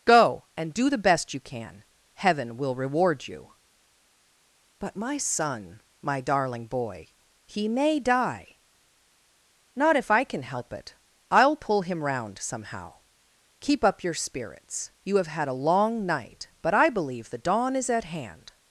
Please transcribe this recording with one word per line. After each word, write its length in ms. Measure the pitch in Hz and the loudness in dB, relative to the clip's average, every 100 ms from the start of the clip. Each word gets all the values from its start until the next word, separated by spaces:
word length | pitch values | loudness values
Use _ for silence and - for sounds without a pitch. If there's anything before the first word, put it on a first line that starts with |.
Go, 400 | - 233 180 123 _ - | 10 8 8 2 _ -8
and 160 | 165 | -6
do 160 | 180 269 | 0 0
the 80 | 277 | 4
best 360 | 190 165 - | 4 4 0
you 60 | 135 | -10
can. 460 | - 123 110 98 _ _ _ | -10 -12 -12 -18 _ _ _
Heaven 440 | - 190 151 117 117 | 0 2 2 -4 -4
will 180 | 139 | -4
reward 520 | 127 135 147 185 143 - | -2 -2 2 2 0 -8
you. 260 | 78 64 _ _ _ _ _ _ _ _ _ _ _ _ _ | -14 -18 _ _ _ _ _ _ _ _ _ _ _ _ _
But 160 | 202 | -10
my 220 | - 240 294 | -8 -6 -4
son, 640 | - - 151 120 90 107 _ _ | -4 -2 -4 -4 -12 -20 _ _
my 200 | 143 139 | -6 -4
darling 460 | 131 139 131 120 113 | 0 -2 -2 -6 -6
boy 460 | 127 113 90 78 _ _ _ _ | -6 -6 -10 -18 _ _ _ _
he 160 | 208 214 | -6 -2
may 320 | 240 294 311 | 0 0 0
die!" 600 | 240 247 214 107 - _ _ _ _ _ _ _ _ _ _ _ _ | 0 0 0 -6 -14 _ _ _ _ _ _ _ _ _ _ _ _
"Not 220 | 247 302 302 | 0 2 2
if 120 | - | 2
I 140 | 214 | 0
can 200 | 269 180 | 0 -6
help 280 | 123 127 - | -6 -10 -10
it. 240 | - - _ _ _ _ | -14 -14 _ _ _ _
I'll 280 | 202 262 302 | 6 6 4
pull 240 | - 208 | 0 0
him 200 | 175 175 | 0 -2
round 380 | 143 131 110 95 | -2 -2 -4 -10
somehow. 600 | - 120 104 101 85 - _ _ _ _ _ _ | -8 -8 -8 -12 -14 -18 _ _ _ _ _ _
Keep 240 | - 294 | 0 4
up 220 | 208 - | 4 2
your 80 | 180 | -6
spirits. 800 | 151 - 131 104 - _ - - _ | -4 -6 -8 -10 -14 _ -10 -10 _
You 140 | 185 196 | -2 0
have 100 | 160 | 0
had 220 | 160 143 | -4 -4
a 140 | 127 147 | 0 2
long 360 | 185 220 233 | 2 2 -2
night, 440 | 185 151 - - - _ | -2 -4 -4 -18 -20 _
but 120 | 160 | 0
I 160 | 208 320 | 4 4
believe 400 | 220 143 123 110 | 2 -4 -6 -8
the 80 | 120 | -4
dawn 380 | 170 214 254 | 0 0 0
is 140 | 269 247 | -2 0
at 160 | 233 | -2
hand." 480 | 165 165 113 78 - _ _ | -4 -10 -10 -16 -20 _ _